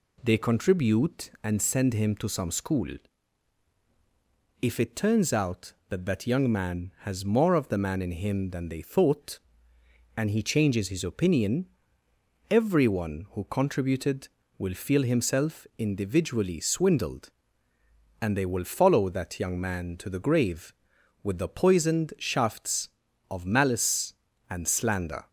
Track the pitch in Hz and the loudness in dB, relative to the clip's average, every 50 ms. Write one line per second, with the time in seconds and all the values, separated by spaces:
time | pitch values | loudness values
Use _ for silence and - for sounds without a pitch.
0 | _ _ _ _ - 117 110 110 - 120 117 117 - 180 190 175 131 110 107 110 | _ _ _ _ 0 2 2 2 2 0 0 2 4 2 4 4 4 2 4 4
1 | 139 170 - - - - - - - 104 107 101 - - - 131 131 131 110 104 | 2 0 -4 -10 -18 -18 -18 -8 -2 -2 0 0 0 0 0 2 2 2 2 2
2 | 107 107 104 - - 104 - - 95 87 - - - - 160 127 87 65 69 67 | 0 0 0 -2 -4 -6 -4 -4 -4 -4 -4 -6 -4 -2 -2 -2 -2 -4 -8 -12
3 | _ _ _ _ _ _ _ _ _ _ _ _ _ _ _ _ _ _ _ _ | _ _ _ _ _ _ _ _ _ _ _ _ _ _ _ _ _ _ _ _
4 | _ _ _ _ _ _ _ _ _ _ _ _ - 120 - - 117 - _ - | _ _ _ _ _ _ _ _ _ _ _ _ -2 -2 0 0 -2 -2 _ -2
5 | - 208 233 226 185 - 127 110 98 90 90 _ - - _ _ _ _ 104 92 | 0 2 4 4 2 2 2 0 0 -2 -4 _ -12 -20 _ _ _ _ -8 -6
6 | 90 101 95 - - 120 120 135 139 123 110 98 92 90 87 90 90 95 _ _ | -4 -4 -4 -4 -2 0 2 2 2 2 2 2 0 -2 -4 -6 -8 -10 _ _
7 | - 107 95 92 98 101 104 123 156 185 185 160 131 - 110 101 98 95 95 95 | -8 -6 -6 -4 -2 0 2 4 4 4 4 2 0 0 -2 0 0 0 0 -2
8 | 92 90 85 80 101 104 98 98 95 92 90 87 85 82 82 80 - - - 190 | -2 -4 -6 -4 -4 -2 -2 -2 -2 -4 -6 -8 -8 -8 -8 -10 -12 -2 2 2
9 | 185 139 151 - _ - - - _ _ _ _ _ _ _ _ _ _ _ _ | 4 4 2 0 _ -18 -18 -18 _ _ _ _ _ _ _ _ _ _ _ _
10 | _ _ _ 117 110 104 104 110 104 - - 151 156 147 120 113 98 - 98 85 | _ _ _ -4 -2 -2 -2 -2 -2 0 2 4 4 4 4 2 -2 -2 -6 -6
11 | 92 90 - - 160 185 180 127 107 95 117 175 185 _ _ _ _ _ _ _ | -6 -6 -2 0 2 4 4 4 4 2 0 -2 -2 _ _ _ _ _ _ _
12 | _ _ _ _ _ _ _ _ _ _ 196 233 226 214 180 151 131 113 98 90 | _ _ _ _ _ _ _ _ _ _ 2 2 2 4 2 4 4 4 2 0
13 | 85 80 76 76 98 - - 104 95 _ - 131 135 143 - - 131 131 131 131 | -4 -4 -8 -10 -12 -10 -10 -10 -8 _ -2 -2 -2 0 -2 -2 0 0 -2 0
14 | - 143 139 135 - - _ _ _ _ _ _ 98 95 90 - - - 139 143 | 0 -2 -4 -4 -8 -20 _ _ _ _ _ _ -6 -6 -6 -6 -2 0 2 2
15 | 135 120 123 123 120 - - 135 147 156 - - - - _ - 113 104 98 95 | 2 2 2 0 0 0 0 0 0 -2 -4 -10 -20 -20 _ -4 -2 -2 -2 -2
16 | 101 98 120 165 170 - 120 113 101 92 85 76 - - - - 175 196 175 123 | -4 0 0 0 0 2 -2 -2 -2 -2 -4 -6 -4 -4 -2 0 2 2 2 2
17 | 90 71 64 - - - _ _ _ _ _ _ _ _ _ _ _ _ _ _ | 0 -4 -6 -10 -16 -20 _ _ _ _ _ _ _ _ _ _ _ _ _ _
18 | _ _ _ _ 117 107 101 98 95 90 92 90 87 - - - 180 196 160 117 | _ _ _ _ -2 -2 0 0 -2 -2 -2 -4 -4 -6 0 4 4 6 6 4
19 | 98 92 85 92 87 - - - 104 90 90 90 92 92 90 90 90 87 85 85 | 2 0 -4 -6 -8 -8 -6 -6 -4 -4 -2 -4 -4 -4 -4 -4 -6 -8 -10 -10
20 | - 101 92 92 - 135 160 170 127 92 85 82 - - _ _ _ _ _ _ | -8 -8 -8 -4 0 2 2 2 2 0 -2 -6 -12 -20 _ _ _ _ _ _
21 | _ _ _ _ - 104 95 87 92 85 - - - 185 190 185 147 160 160 165 | _ _ _ _ -4 -4 -4 -2 -4 -6 -4 2 4 4 4 4 4 2 0 0
22 | 160 151 - - - - - 147 120 110 - - _ - - - - - _ _ | -2 -4 -8 -10 -8 -4 0 0 0 0 -2 -6 _ -6 -6 -6 -6 -10 _ _
23 | _ _ _ _ _ _ 95 90 87 92 104 131 143 135 120 107 - - - - | _ _ _ _ _ _ -10 -8 -4 0 2 2 2 2 0 0 -2 -2 -2 -2
24 | - - _ _ _ _ _ _ _ _ 95 87 82 - - - - 113 104 92 | -4 -8 _ _ _ _ _ _ _ _ -8 -6 -4 -2 -2 0 0 0 0 0
25 | 87 78 - - - _ | -2 -4 -6 -10 -10 _